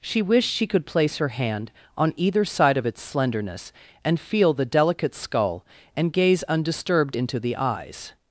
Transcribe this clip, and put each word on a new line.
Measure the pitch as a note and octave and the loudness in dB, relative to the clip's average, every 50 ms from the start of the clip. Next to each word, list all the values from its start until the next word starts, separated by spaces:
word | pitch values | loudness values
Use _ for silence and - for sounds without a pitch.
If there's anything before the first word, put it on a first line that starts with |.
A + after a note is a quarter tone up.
She | - - - A3 | -10 -2 -2 0
wished | G#3 F3+ A3+ B3+ A#3 - | 2 4 4 4 4 0
she | - - A3 | -2 -2 -2
could | - - F#3 D3+ | 0 0 -2 -2
place | - - E3+ D#3 D3 - | 0 0 2 2 2 0
her | - D#3 C#3 | -2 -4 -4
hand | A2+ B2+ C3 A2+ G#2+ G#2 A2 A2 _ - - _ _ | -2 -2 -2 -2 -2 -4 -6 -10 _ -20 -20 _ _
on | - D#3 D#3+ - | 0 0 0 0
either | - F3 G3 F3+ G#3+ G#3 | 0 -2 0 2 0 -2
side | - - - D#3+ C#3 C#3 | 0 2 4 4 4 4
of | C3+ A#2 | 2 -2
its | A#2+ - - | -2 -6 -6
slenderness | - - - C#3+ C3 B2+ A2+ G#2+ G#2 F#2+ F2 F2+ - - _ - - - _ _ _ | -16 -6 -2 -2 0 0 -2 -4 -6 -6 -10 -12 -14 -16 _ -20 -20 -20 _ _ _
and | D3+ E3+ D#3+ | -2 -2 -2
feel | - - - G#3+ G3 E3 D3 | -2 -2 2 4 4 4 4
the | B2 C3+ | 2 -2
delicate | A#2 - D3+ D3+ E3+ E3+ - - C#3 - | 2 2 4 4 4 2 -2 -4 -4 -4
skull | - - - - A#2+ G#2+ F#2 E2+ - _ _ - - - _ _ | -8 -12 -4 0 0 0 0 -2 -6 _ _ -20 -20 -20 _ _
and | C#3 D#3+ E3+ D#3 | -2 -2 0 2
gaze | F#3 F#3 F#3 F#3 E3+ - | 2 4 4 4 2 0
undisturbed | - D#3+ D#3+ D#3 D#3+ D#3+ - - - F3+ E3 D3 C#3 - | -2 -2 -2 -2 -2 -6 -6 -2 0 2 2 2 0 -2
into | A#2 B2+ A#2+ - A#2 | -4 -4 -2 -4 -4
the | A2 B2 A2+ | -2 -2 -2
eyes. | - C3+ C3 A2 E2+ D2 - - - - - - _ _ _ | -2 -2 -2 -2 -4 -8 -14 -16 -16 -16 -18 -20 _ _ _